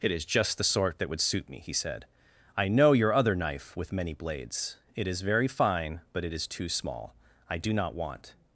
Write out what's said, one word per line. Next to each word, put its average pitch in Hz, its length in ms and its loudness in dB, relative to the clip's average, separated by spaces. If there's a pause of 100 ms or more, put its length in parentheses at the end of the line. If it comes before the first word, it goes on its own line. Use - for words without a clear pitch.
"It 104 100 0
is 82 140 -2
just - 320 2
the 104 60 -2
sort 95 340 2
that 87 120 -4
would 78 120 -4
suit - 260 -2
me," 67 120 -14
he - 140 -10
said. - 340 -6 (500)
"I 98 100 2
know 135 240 8
your 110 220 6
other 113 220 4
knife 78 420 -4
with 87 160 -4
many 87 220 -2
blades. 71 600 -6 (180)
It 104 120 -2
is 90 140 -4
very 107 260 2
fine, 85 540 0 (100)
but 87 140 -4
it 82 80 -4
is 80 140 -6
too 87 220 -6
small. 60 460 -6 (320)
I 87 120 -4
do 101 120 -2
not 98 220 0
want 80 400 -6 (220)